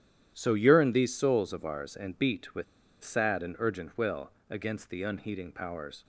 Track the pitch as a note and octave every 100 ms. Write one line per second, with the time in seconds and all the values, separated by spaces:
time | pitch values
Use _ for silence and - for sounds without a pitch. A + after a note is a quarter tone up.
0 | _ _ _ - B2 G#2+ A#2+ D#3+ C#3 A#2+
1 | B2 - C#3 A#2+ F#2 F2 E2 D2 C#2+ -
2 | G2 F2 C3+ G#2+ - F2+ - _ _ _
3 | - A#2+ G#2+ F#2+ F2 - A2+ F2+ E2 -
4 | A2 D#2 - _ _ G#2+ A2 G#2+ - F2+
5 | G2+ G2 A2 F#2+ F2 - F2+ E2+ D2 -